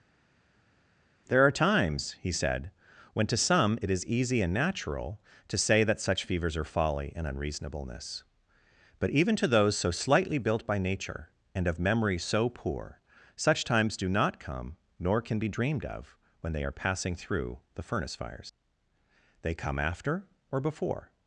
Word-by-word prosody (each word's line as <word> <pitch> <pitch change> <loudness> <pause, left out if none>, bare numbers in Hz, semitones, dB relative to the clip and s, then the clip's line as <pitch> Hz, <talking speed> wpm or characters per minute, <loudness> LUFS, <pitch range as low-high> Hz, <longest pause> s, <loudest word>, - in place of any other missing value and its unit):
"There 130 +2 +7
are 140 - +9
times," 75 - +2
he - - -3
said, 65 +8 -1 0.4
"when 110 -1 +1
to 120 - 0
some 115 - +5
it 100 - -2
is 95 -1 0
easy 125 0 +1
and 90 -3 0
natural 110 - -2 0.3
to - - -3
say 110 0 +6
that 110 -1 +2
such 95 0 0
fevers 85 -3 -2
are 75 - -2
folly 75 -3 -1
and 85 -2 -5
unreasonableness 70 -2 -7 0.8
but - - +2
even 170 +10 +5
to - - +2
those 105 -2 +5
so 90 -4 +1
slightly 145 - +3
built 110 -2 0
by 105 -1 0
nature, 95 +1 -4 0.2
and 90 -2 -2
of 85 -2 0
memory 95 +2 +2
so 105 +7 +1
poor, 120 - -8 0.3
such - - +3
times 110 -1 +2
do 95 - -3
not 95 +3 +2
come, 65 +6 -10 0.2
nor 100 +7 +1
can 110 -2 -3
be 110 - -1
dreamed 120 +6 -1
of, - - -11 0.2
when 80 -1 -6
they 75 -2 -3
are 70 - -3
passing 95 +1 -2
through - - -5 0.2
the - - -9
furnace - - -4
fires. - - -11 0.9
They 80 0 -3
come 70 -5 -5
after 115 - -2 0.3
or 135 - 0
before." 155 +2 -4
95 Hz, 165 wpm, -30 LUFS, 80-115 Hz, 0.9 s, are